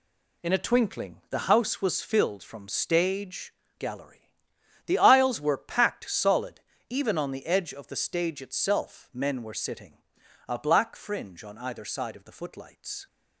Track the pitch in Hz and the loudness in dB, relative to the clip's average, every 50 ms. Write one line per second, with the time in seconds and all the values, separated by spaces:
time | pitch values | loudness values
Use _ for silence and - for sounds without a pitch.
0 | _ _ _ _ _ _ _ _ - 170 185 185 - - 240 254 233 - - 120 | _ _ _ _ _ _ _ _ -2 0 0 0 2 2 2 2 2 2 -2 -6
1 | 104 92 - - _ _ - 120 - - 202 240 220 - - - 202 185 - - | -8 -8 -10 -16 _ _ -4 -4 4 4 4 4 4 0 -4 -2 -2 -2 -2 -2
2 | - - - 220 170 113 104 98 - - - 107 101 98 - - - - 165 165 | -4 0 2 2 4 2 0 -8 -12 -14 -14 -12 -10 -6 -6 -6 -2 2 2 2
3 | 180 185 190 202 202 185 180 - - - _ _ _ _ _ _ 135 113 104 98 | 2 2 -2 -4 -6 -10 -12 -14 -14 -16 _ _ _ _ _ _ -6 -6 -6 -8
4 | 80 - - _ _ _ _ _ _ _ _ _ _ _ _ _ _ - 175 180 | -14 -20 -20 _ _ _ _ _ _ _ _ _ _ _ _ _ _ -2 2 6
5 | 185 220 262 262 262 262 233 151 147 147 143 - - - - - 240 170 - _ | 8 8 8 8 6 2 0 0 2 0 0 0 -4 -4 2 4 4 4 2 _
6 | - - - - - 196 185 135 104 90 - - _ _ _ _ _ _ 240 269 | -12 -6 -6 0 2 2 2 2 0 -4 -10 -16 _ _ _ _ _ _ -4 -2
7 | 277 240 180 160 147 135 135 135 - 147 175 196 175 151 - 139 135 - 139 - | 0 0 0 0 0 -2 -4 -6 -2 0 0 0 0 -2 -12 -14 -12 -8 -6 -6
8 | - - - 175 175 170 151 - 135 - - - - 190 202 165 - - - - | -6 -4 -2 -2 -2 -2 -4 -6 -12 -8 -6 -4 0 0 0 0 0 -4 -14 -20
9 | - _ - 123 135 143 139 127 117 110 107 - - - 117 - 101 82 - _ | -20 _ -6 -2 -2 0 -2 -2 -6 -8 -8 -8 -6 -6 -8 -8 -10 -20 -20 _
10 | _ _ _ _ _ _ - _ _ - 123 120 - 147 160 196 226 - - - | _ _ _ _ _ _ -20 _ _ -6 -6 -2 2 4 4 4 4 0 -10 -16
11 | - - 208 185 120 98 90 - - 104 104 110 123 127 117 110 104 - - 143 | -6 -6 -6 -4 -6 -8 -12 -12 -12 -12 -12 -6 -6 -6 -6 -6 -8 -8 -6 -4
12 | 127 117 104 101 - - - - 170 175 - - 87 76 - _ _ - - - | -4 -6 -6 -10 -16 -20 -12 -10 -10 -10 -10 -14 -16 -16 -20 _ _ -12 -12 -12
13 | - _ _ _ _ _ _ _ | -12 _ _ _ _ _ _ _